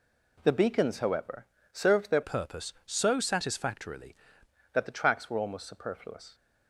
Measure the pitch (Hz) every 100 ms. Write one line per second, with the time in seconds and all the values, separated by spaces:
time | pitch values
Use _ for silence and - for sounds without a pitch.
0 | _ _ _ _ 156 131 220 233 143 104
1 | 107 87 - - - _ _ - 180 208
2 | 202 151 - 123 82 85 - - - -
3 | 202 262 - 185 139 - 131 107 - 69
4 | 64 - _ _ _ _ _ 127 - -
5 | 143 117 - 113 104 98 - - 110 90
6 | - - - _ _ _